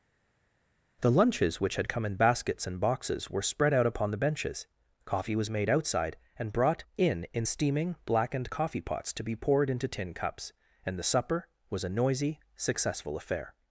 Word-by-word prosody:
The 120 - +6
lunches 185 - +4
which 95 - +1
had - - -1
come 120 - -2
in 100 -2 -3
baskets 115 -1 +3
and 90 -1 -6
boxes - - -1
were 100 - -2
spread 145 +8 +3
out 125 -3 +5
upon 105 -2 0
the 105 - -3
benches, 145 +5 -2 0.4
coffee 100 +3 -2
was 110 0 0
made 105 -1 0
outside 155 +3 +2 0.2
and 110 -3 -5
brought 130 +9 +2
in 160 - +2
in 115 -1 -2
steaming, 150 +7 0
blackened 120 +3 +1
coffee 160 +1 -2
pots - - -4
to - - -6
be 115 0 -4
poured 140 +5 +3
into 130 0 -1
tin 90 -9 -7
cups, - - -5 0.3
and 95 0 -4
the 85 - -6
supper 165 - +2 0.2
was 100 -3 -3
a 90 - -3
noisy, 135 - +1 0.2
successful - - 0
affair. - - -5
120 Hz, 180 wpm, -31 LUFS, 105-145 Hz, 0.4 s, The